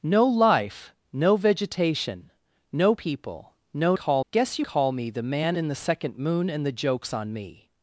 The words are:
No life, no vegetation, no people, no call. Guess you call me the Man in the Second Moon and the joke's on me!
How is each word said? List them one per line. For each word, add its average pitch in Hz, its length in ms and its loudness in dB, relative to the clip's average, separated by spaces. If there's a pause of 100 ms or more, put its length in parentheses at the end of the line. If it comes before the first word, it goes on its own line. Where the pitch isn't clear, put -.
No 202 220 4
life, 220 680 2 (200)
no 165 220 4
vegetation, 180 960 -2 (400)
no 185 240 4
people, 123 600 -6 (180)
no 170 240 2
call. 139 360 0
Guess 240 260 0
you 302 80 -2
call 135 280 0
me 120 200 -4
the 113 100 -6
Man 147 340 -2
in 165 120 -2
the 139 80 -2
Second 139 420 -4
Moon 170 320 -2
and 147 160 -4
the 139 60 -2
joke's 131 420 -2
on 107 180 -6
me! 104 380 -12 (140)